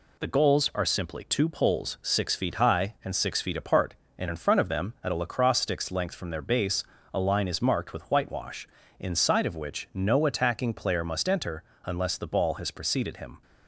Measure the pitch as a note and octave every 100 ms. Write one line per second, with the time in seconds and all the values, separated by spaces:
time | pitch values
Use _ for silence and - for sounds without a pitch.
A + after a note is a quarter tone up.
0 | _ _ F2 C3+ D3+ C#3+ - - F#2 -
1 | - C2+ - - D#3+ - A#2 E2 - -
2 | - - F#2+ - F2+ - A#2+ F2+ G2 -
3 | G2 F#2 G2 - - D#2+ - D#3+ - -
4 | _ - F2 E2+ - G#3+ G2 D#2 F#2+ -
5 | F#2 E2+ E2+ - B2+ A#2+ - F#2 - F#2
6 | F2+ - F2 D#2+ D2+ B2 G2 - - -
7 | _ F#2+ F#2+ G2+ F#2+ - B2+ F#2 F2 -
8 | - C#3+ - D2 B1 - - - - _
9 | F#2 F2 - F#3+ D3+ E2 D2+ - - F#2+
10 | F#2+ C3+ D#3 - B2+ A#2 B2 G#2+ G2+ F2
11 | E2+ D#2+ - F#3+ E2+ D#2 _ _ - F2
12 | F#2 - E2 F#2+ E2+ D#2 F2 - D#2+ C#3
13 | F#2+ - B1+ B1 _ _